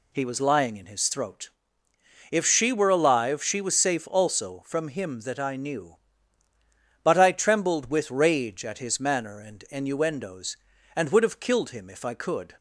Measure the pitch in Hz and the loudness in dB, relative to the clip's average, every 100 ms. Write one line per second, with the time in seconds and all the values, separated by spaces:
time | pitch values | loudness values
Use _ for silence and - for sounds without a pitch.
0 | _ - 123 120 135 147 127 104 90 101 | _ -6 -4 0 2 4 2 -4 -12 -4
1 | - 139 107 - - _ _ _ _ _ | -4 -2 -6 -8 -18 _ _ _ _ _
2 | _ _ - 165 - - 233 226 196 180 | _ _ -4 0 2 2 2 2 4 6
3 | 151 123 117 147 - 202 190 - 190 165 | 6 6 4 -2 -4 -4 -2 0 2 0
4 | - 190 175 - 98 92 - 165 156 135 | 0 2 2 0 -6 -12 -6 -4 -4 -6
5 | 180 120 117 127 139 135 143 131 87 85 | -6 -6 -8 -4 -4 -4 -8 -8 -12 _
6 | _ _ _ _ _ _ _ _ _ _ | _ _ _ _ _ _ _ _ _ _
7 | 156 165 185 180 - 214 185 165 123 151 | 2 6 6 6 0 2 2 -2 0 -4
8 | - 127 165 151 117 98 117 107 120 - | -2 2 2 2 -4 -8 -12 -10 -6 -4
9 | 135 135 110 104 107 104 - 139 139 139 | 0 -2 -4 -14 -16 -20 -12 -8 -4 0
10 | 156 147 104 92 - - _ _ _ - | -2 -2 -10 -10 -12 -12 _ _ _ -4
11 | 160 202 220 - - 247 147 117 95 95 | 4 4 4 -2 0 0 0 -10 -14 -10
12 | 123 120 - 139 90 - | -8 -6 -6 -6 -8 -18